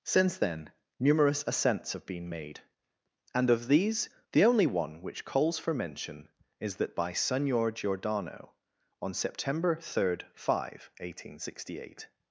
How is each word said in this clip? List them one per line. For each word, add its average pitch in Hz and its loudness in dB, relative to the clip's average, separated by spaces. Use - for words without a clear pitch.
Since 185 2
then 82 -2
numerous 147 4
ascents - 0
have - -8
been 87 -8
made, 78 -8
and 127 2
of 117 4
these 196 2
the 151 6
only 226 6
one 82 -2
which - -8
calls 156 2
for 165 -2
mention 76 -6
is' 104 -4
that - -2
by 87 -2
Signor 127 0
Giordano, 101 -4
on 95 -4
September 160 -2
third 92 -2
five, - -4
eighteen 82 -12
sixty - -12
eight. - -12